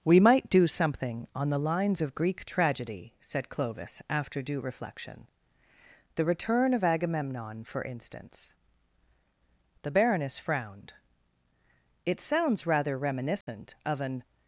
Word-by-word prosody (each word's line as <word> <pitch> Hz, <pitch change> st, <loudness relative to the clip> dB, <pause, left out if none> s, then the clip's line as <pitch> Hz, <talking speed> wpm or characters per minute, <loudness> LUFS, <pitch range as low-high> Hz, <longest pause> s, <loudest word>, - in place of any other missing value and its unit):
"We 170 Hz, +3 st, +9 dB
might 240 Hz, +7 st, +7 dB
do 185 Hz, -2 st, +7 dB
something 135 Hz, -8 st, +2 dB
on 140 Hz, +2 st, -2 dB
the 145 Hz, -1 st, 0 dB
lines 175 Hz, +5 st, +2 dB
of 145 Hz, -4 st, -3 dB
Greek 180 Hz, +4 st, -1 dB
tragedy," 125 Hz, -, -2 dB
said 135 Hz, -2 st, -3 dB
Clovis, 120 Hz, -6 st, -5 dB
after 145 Hz, -2 st, -3 dB
due 140 Hz, +1 st, -5 dB
reflection; 130 Hz, -1 st, -10 dB, 0.9 s
"the 160 Hz, -, 0 dB
Return 230 Hz, +9 st, +2 dB
of 235 Hz, -7 st, +1 dB
Agamemnon, 140 Hz, -10 st, -2 dB
for -, -, -6 dB
instance." 120 Hz, -3 st, -9 dB, 1.3 s
The 145 Hz, -, -6 dB
Baroness 190 Hz, -, +3 dB
frowned. 110 Hz, -11 st, -5 dB, 1.1 s
"It 180 Hz, 0 st, -1 dB
sounds 295 Hz, -, +3 dB
rather 145 Hz, -4 st, +1 dB
reminiscent 130 Hz, -, -3 dB
of 150 Hz, -2 st, -2 dB
an 130 Hz, -2 st, -5 dB
145 Hz, 125 wpm, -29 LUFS, 130-175 Hz, 1.3 s, We